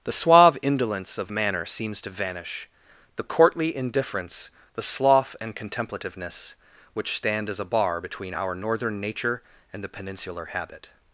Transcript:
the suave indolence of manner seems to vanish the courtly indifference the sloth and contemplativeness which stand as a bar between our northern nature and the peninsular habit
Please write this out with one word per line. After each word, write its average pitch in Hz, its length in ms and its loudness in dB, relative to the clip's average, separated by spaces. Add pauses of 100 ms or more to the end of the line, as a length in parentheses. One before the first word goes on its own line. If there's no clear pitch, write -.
the 120 100 -4
suave 165 500 10
indolence 117 560 -2
of 101 140 -6
manner 101 360 -2
seems 107 360 -6
to - 80 -10
vanish 92 600 -8 (460)
the 107 80 -6
courtly 160 520 4
indifference 123 760 -4 (240)
the - 80 -4
sloth 135 580 4
and 110 140 -8
contemplativeness 98 1000 -8 (380)
which - 220 -4
stand 107 340 -2
as 98 100 -6
a 101 60 -4
bar 90 360 0
between 90 340 -8
our 90 220 -4
northern 107 460 -4
nature 120 420 -4 (300)
and 98 100 -8
the 98 60 -10
peninsular 95 580 -10
habit 80 420 -10 (240)